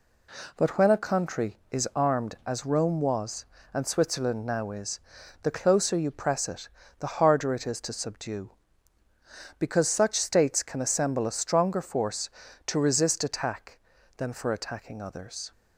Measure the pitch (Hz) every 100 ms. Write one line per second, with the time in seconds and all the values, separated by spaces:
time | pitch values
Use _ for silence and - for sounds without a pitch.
0 | _ _ _ - - - 160 - 196 214
1 | - 190 175 - 110 - _ 131 117 143
2 | 143 127 113 - - 127 135 147 165 165
3 | 143 120 107 - - - - 135 131 -
4 | 160 - 123 113 117 117 104 104 98 -
5 | _ - - - 151 - 185 196 - 175
6 | 151 - 151 135 - - - - - _
7 | 143 - 160 151 135 127 123 113 - -
8 | 113 104 - 104 95 _ _ _ _ _
9 | _ _ _ - - - 151 175 156 -
10 | 214 - - 185 143 - - 135 127 -
11 | 143 127 113 - - 165 185 185 - 131
12 | 107 - - - - - - 151 147 131
13 | 165 - 147 - 131 104 - - _ _
14 | _ - 127 120 123 107 - 110 - 110
15 | 98 90 95 - - _ _